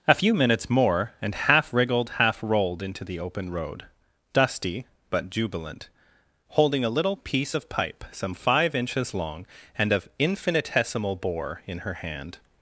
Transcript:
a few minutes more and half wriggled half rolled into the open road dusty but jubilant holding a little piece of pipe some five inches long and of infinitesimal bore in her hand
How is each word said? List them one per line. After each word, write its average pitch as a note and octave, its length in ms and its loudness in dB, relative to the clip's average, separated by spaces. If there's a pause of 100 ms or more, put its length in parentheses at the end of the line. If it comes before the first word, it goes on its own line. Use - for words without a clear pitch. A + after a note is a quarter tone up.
a D3 80 8
few G#3+ 200 4
minutes A#2+ 360 2
more A2+ 500 2
and G#2 140 -4
half - 400 2
wriggled A#2+ 360 2
half A2+ 320 0
rolled G2 400 0
into F#2+ 220 -6
the F2+ 160 -6
open F#2 300 -6
road E2 340 -6 (480)
dusty A#2+ 540 2 (240)
but F2+ 200 0
jubilant F#2 600 -4 (580)
holding C#3 360 2
a A2+ 60 0
little D#3+ 260 -2
piece - 380 -2
of - 160 -4
pipe - 440 -4
some F#2 220 -6
five C#3+ 420 2
inches B2 380 -2
long E2+ 320 -6 (300)
and G#2 160 2
of G2+ 160 2 (100)
infinitesimal C#3 960 0
bore E2 500 -4
in F2 140 -8
her F#2 140 -6
hand D2 440 -8 (240)